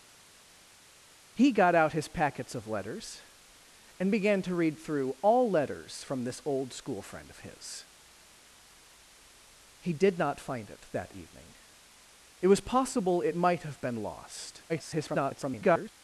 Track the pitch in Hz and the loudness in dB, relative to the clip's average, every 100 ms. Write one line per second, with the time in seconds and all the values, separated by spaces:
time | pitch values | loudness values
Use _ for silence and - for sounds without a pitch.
0 | - - - - - - - - - - | -20 -20 -20 -20 -20 -20 -20 -20 -20 -20
1 | - - - - 277 214 180 170 156 156 | -20 -20 -14 4 4 6 6 8 6 2
2 | - 180 147 - - 131 107 107 98 180 | -4 0 0 0 -8 -8 -4 -6 -6 -10
3 | - - - - - - - - - - | -12 -16 -20 -20 -20 -20 -20 -20 -20 -4
4 | 190 220 202 196 185 175 160 147 - 147 | 0 2 2 2 0 0 0 0 -4 -2
5 | 131 - 202 247 247 175 127 87 78 - | -2 2 4 4 4 2 0 -6 -10 -16
6 | - 135 120 - 156 135 131 - - 104 | -6 -4 -4 -6 -4 -2 -4 -10 -8 -8
7 | - 80 69 - - - - - - - | -10 -16 -16 -18 -18 -16 -16 -16 -18 -20
8 | - - - - - - - - - - | -20 -20 -20 -20 -20 -20 -20 -20 -20 -20
9 | - - - - - - - - 180 151 | -20 -20 -20 -20 -20 -20 -20 -10 -6 2
10 | 196 175 151 135 - 127 98 73 - 117 | 2 2 -2 -2 -8 -8 -10 -16 -8 -8
11 | 90 95 80 62 80 - - - - - | -8 -14 -16 -20 -20 -20 -20 -20 -20 -20
12 | - - - - 185 196 - 254 262 247 | -20 -20 -20 0 4 4 4 0 0 -2
13 | 185 175 160 165 180 175 156 135 135 117 | 0 2 0 2 2 2 -6 -8 -6 -6
14 | 98 - - - - - - 165 - 165 | -8 -10 -16 -14 -16 -18 -8 -8 -4 -6
15 | - 156 139 - 139 123 185 165 208 - | -4 -2 -2 -4 -8 0 4 4 0 -14